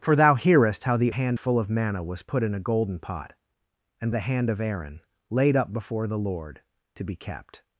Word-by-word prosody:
For 155 - +4
thou 150 0 +8
hearest 135 - +4
how 120 -2 +2
the 120 0 +2
hand 125 -1 -1
full 120 0 0
of 110 -2 -3
manna 110 -5 -1
was 90 +2 -8
put 125 +5 -2
in 105 -2 -1
a 100 - -5
golden 110 -3 -1
pot, - - -10 0.7
and 115 0 -2
the 120 - -1
hand 125 +2 -1
of 110 -2 -2
Aaron 90 -9 -5 0.3
laid 135 +5 +3
up 125 -7 +1
before 110 0 -5
the 110 0 -3
Lord 90 -7 -6 0.3
to - - -8
be - - -7
kept. - - -13
115 Hz, 215 wpm, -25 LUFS, 100-125 Hz, 0.7 s, thou